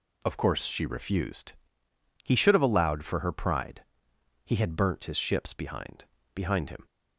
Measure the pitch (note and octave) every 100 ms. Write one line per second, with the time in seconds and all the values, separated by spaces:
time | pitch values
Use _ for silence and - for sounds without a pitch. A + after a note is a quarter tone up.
0 | _ _ A2 - G#2 E2+ - - D2+ A#1+
1 | - G2 A#1 - - - _ _ _ _
2 | _ _ - B2+ - G3 C3+ G2 E2 D2+
3 | - E2 F2+ - F#2+ D2 - - _ _
4 | _ _ _ _ - G#2+ G2+ D#2+ G2 E2
5 | - D2+ - F#2 - - C#2+ G#1 G1+ -
6 | - _ _ - F2+ G2 D#2+ - - _
7 | _